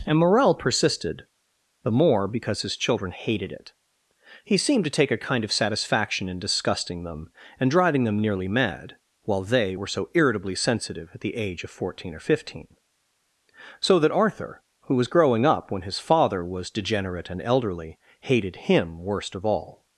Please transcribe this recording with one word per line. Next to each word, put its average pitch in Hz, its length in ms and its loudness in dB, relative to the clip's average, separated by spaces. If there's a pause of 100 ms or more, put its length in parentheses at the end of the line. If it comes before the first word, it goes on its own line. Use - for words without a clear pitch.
And 151 120 4
Morel 185 380 6
persisted - 720 -2 (560)
the 117 80 0
more 117 360 4
because 110 340 -4
his - 160 -6
children 98 340 -2
hated 98 400 -4
it. - 220 -16 (720)
He 202 120 2
seemed 240 260 2
to 151 60 0
take 143 220 2
a 113 60 2
kind 123 260 -2
of 107 80 -4
satisfaction 107 800 0
in 90 100 -6
disgusting 92 640 -4
them, 80 280 -10 (280)
and 131 100 4
driving 156 340 4
them 107 160 2
nearly 101 280 0
mad, 95 500 -2 (260)
while 98 180 0
they 98 340 0
were 95 140 -6
so - 260 -6
irritably 104 420 0
sensitive 90 600 -4
at - 60 -16
the 107 140 -6
age 98 300 -6
of - 60 -16
fourteen 90 440 -8
or 78 60 -14
fifteen. - 460 -2 (1120)
So 185 200 4
that 151 100 4
Arthur, 170 520 -2 (200)
who 135 140 0
was 123 100 2
growing 135 400 4
up 113 240 0
when 95 120 -4
his 95 160 -8
father 107 460 2
was 90 260 -8
degenerate 95 600 -4
and 90 100 -8
elderly, 95 580 -2 (220)
hated 104 360 0
him 85 460 2
worst 95 320 -6
of 92 100 -8
all. 101 400 -4 (140)